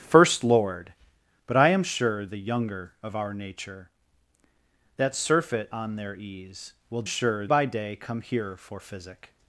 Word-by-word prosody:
FIRST 170 -1 +8
LORD. 100 -7 +2 0.5
But 120 - +1
I 140 +4 +9
am 190 +1 +3
sure 115 - -1
the 105 +2 -11
younger 100 -4 -5
of 110 0 -10
our 105 -1 -4
nature, 95 -2 -12 1.1
That 135 0 0
surfeit 135 -5 +1
on 110 -1 -7
their 100 -1 -8
ease, 95 -1 -14 0.2
will 120 0 -5
sure 105 0 -1
by 145 +5 +4
day 105 -5 -6
Come 115 +3 -8
here 105 -5 -5
for 100 +1 -15
physic. 95 -2 -16
105 Hz, 150 wpm, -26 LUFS, 100-120 Hz, 1.1 s, I